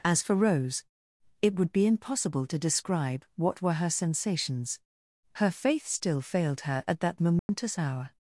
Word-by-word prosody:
As 170 -1 +4
for 205 - +2
Rose, 160 -12 +2 0.6
it 210 -2 +5
would 185 -3 +1
be 195 +1 +4
impossible 220 - +1
to 160 - -2
describe 155 -4 0
what 180 +2 -1
were 175 -2 +1
her 175 0 0
sensations. 160 - -1 0.5
Her 205 -2 +2
faith 280 - 0
still 155 -7 0
failed 150 -2 -1
her 135 -3 -2
at 170 - -1
that 175 0 -1
momentous 175 +5 +1
hour. 135 -4 -3
170 Hz, 160 wpm, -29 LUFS, 145-195 Hz, 0.6 s, it